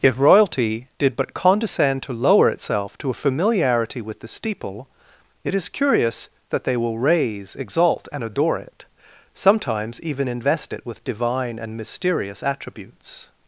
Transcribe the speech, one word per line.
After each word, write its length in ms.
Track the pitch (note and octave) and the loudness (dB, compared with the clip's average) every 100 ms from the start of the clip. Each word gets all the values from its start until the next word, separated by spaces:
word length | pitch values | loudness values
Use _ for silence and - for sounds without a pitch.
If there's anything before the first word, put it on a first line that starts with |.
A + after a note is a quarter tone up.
"If 160 | C3+ A#2+ | 2 4
Royalty 680 | C#3 G3 G3+ - A2+ A2 B2+ _ | 6 8 6 2 0 -2 -8 _
did 180 | C#3 A#2 | 0 0
but 180 | C3 | -4
condescend 680 | - F#3 G3+ A3 - C#3 C3+ | 2 4 4 0 0 0 0
to 80 | - | -4
lower 360 | A#2 C3 G3+ B2 | 0 4 6 4
itself 480 | - - A2 G2+ _ | 2 -2 -2 -2 _
to 120 | C#3 | -6
a 40 | |
familiarity 880 | A#2+ C#3+ C3 G3 A3+ C3+ A#2+ A2+ B2+ | -2 -2 0 0 2 2 2 0 -6
with 200 | G#2+ G#2 | -8 -10
the 80 | G#2+ | -10
steeple, 600 | - A3 G#3 G2+ G2+ C3+ _ _ _ _ _ | -8 -8 -6 -8 -8 -14 _ _ _ _ _
it 100 | - | -4
is 140 | F#3 - | -4 -4
curious 640 | - C#4+ G3 A#2 - - _ _ | -2 2 2 2 -2 -10 _ _
that 140 | C#3 | -4
they 120 | - B2 | 0 0
will 220 | A#2 A2+ | -2 0
raise, 560 | C3+ E3+ B2+ G2+ G2 | 2 2 0 -4 -10
exalt, 540 | - A2+ E3 F3 A#2 - | -10 -4 2 2 0 -6
and 120 | C#3+ | -8
adore 340 | A2+ G#2 D#3+ G2 | -4 0 0 0
it, 280 | - _ - _ - - _ | -6 _ -20 _ -20 -20 _
sometimes 680 | - F#3+ G#3+ - A2 A2 A#2 | 2 4 4 0 -2 -2 -6
even 260 | E3 C3+ C3 | -6 -4 -2
invest 460 | B2 B2 D#3+ - | 0 0 0 -4
it 140 | A2 B2+ | -8 -8
with 180 | A2 | -8
divine 540 | - G#2+ A#2+ C3 B2 A2+ | -6 -2 0 0 -4 -6
and 180 | A2+ A2+ | -8 -8
mysterious 680 | A2 - F3+ D#3 G2 G#2 | -8 -4 -2 0 -2 -4
attributes. 840 | C#3 C3+ - A2+ G2+ _ - - - _ | -4 -4 -10 -12 -16 _ -16 -16 -18 _